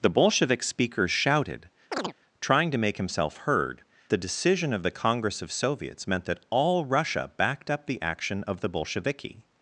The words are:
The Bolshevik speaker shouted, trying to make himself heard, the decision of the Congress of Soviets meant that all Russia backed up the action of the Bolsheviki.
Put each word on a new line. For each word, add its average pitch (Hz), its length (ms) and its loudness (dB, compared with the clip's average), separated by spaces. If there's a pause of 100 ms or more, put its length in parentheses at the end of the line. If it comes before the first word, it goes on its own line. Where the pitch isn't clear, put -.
The 104 80 4
Bolshevik 127 540 4
speaker 117 440 0
shouted, 135 600 0 (720)
trying 156 300 4
to 127 60 0
make 107 220 2
himself 85 400 -2
heard, 73 440 -2 (260)
the 110 80 4
decision 156 560 0
of 95 100 -4
the 87 80 0
Congress 113 500 -2
of 85 100 -10
Soviets - 560 -4
meant 92 180 0
that 87 140 -2 (100)
all 165 360 2
Russia 135 520 0
backed 120 320 0
up 147 160 -4
the 127 160 -4
action 82 440 -4
of 95 140 -4
the 104 80 -2
Bolsheviki. 90 760 -4 (200)